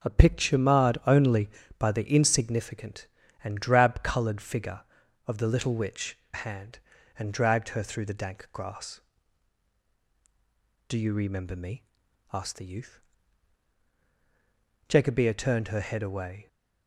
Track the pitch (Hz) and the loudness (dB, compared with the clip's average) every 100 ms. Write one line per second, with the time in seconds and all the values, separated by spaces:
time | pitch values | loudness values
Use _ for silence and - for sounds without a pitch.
0 | 113 - 170 170 - 135 135 139 127 117 | 2 8 8 8 0 2 6 6 4 2
1 | - 143 135 113 104 - _ - 110 107 | 4 6 6 2 0 -10 _ -4 -2 -2
2 | 104 147 147 - 117 117 - - 107 - | 2 4 4 0 -2 -4 -6 -14 -14 -16
3 | - _ _ _ 110 104 120 123 123 - | -20 _ _ _ -8 -8 2 6 6 2
4 | - 127 113 101 - 123 98 92 _ _ | -4 -2 -2 -4 -6 -8 -8 -14 _ _
5 | _ _ - 107 113 120 131 113 101 - | _ _ -10 -4 -2 0 -2 -2 -4 -6
6 | - - _ - 117 98 104 - _ _ | -12 -12 _ -12 -12 -12 -16 -20 _ _
7 | _ - 107 101 117 113 - 117 101 - | _ -10 -8 0 2 2 -2 -8 -6 -8
8 | 104 101 95 92 - - 92 - - - | -8 -8 -10 -12 -16 -12 -12 -12 -16 -16
9 | _ _ _ _ _ _ _ _ _ _ | _ _ _ _ _ _ _ _ _ _
10 | _ _ _ _ _ _ _ _ _ 117 | _ _ _ _ _ _ _ _ _ -4
11 | 110 104 101 95 90 90 90 123 _ _ | -2 -2 -4 -6 -8 -10 -10 -12 _ _
12 | _ _ _ 98 92 - 92 95 - _ | _ _ _ -10 -10 -14 -12 -12 -14 _
13 | _ _ _ _ _ _ _ _ _ _ | _ _ _ _ _ _ _ _ _ _
14 | _ _ _ _ _ _ _ _ _ 151 | _ _ _ _ _ _ _ _ _ 2
15 | 135 120 117 107 135 117 104 107 - 110 | 2 0 0 0 -2 -2 -2 -8 -6 -8
16 | 101 95 90 95 - _ _ _ | -8 -8 -10 -14 -20 _ _ _